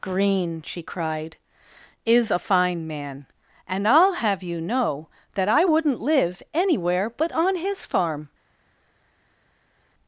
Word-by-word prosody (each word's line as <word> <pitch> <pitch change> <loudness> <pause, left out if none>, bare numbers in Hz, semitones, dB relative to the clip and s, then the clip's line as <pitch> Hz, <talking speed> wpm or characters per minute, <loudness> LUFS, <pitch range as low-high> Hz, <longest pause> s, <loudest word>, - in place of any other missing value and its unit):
Green," 185 -4 0
she 175 - -7
cried, 160 -1 -5 0.7
"is 230 -1 +4
a 175 - +2
fine 180 -4 +1
man. 145 -3 -7 0.4
And 190 +2 -2
I'll 325 - +6
have 210 - 0
you 170 -2 -5
know 165 - -2 0.2
that 190 +1 0
I 305 +11 +5
wouldn't 315 -6 +2
live 230 - +1
anywhere 205 - +1
but 315 +8 -2
on 365 +4 +1
his 385 +3 -3
farm!" 155 -4 -2
190 Hz, 125 wpm, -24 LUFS, -, 0.7 s, I'll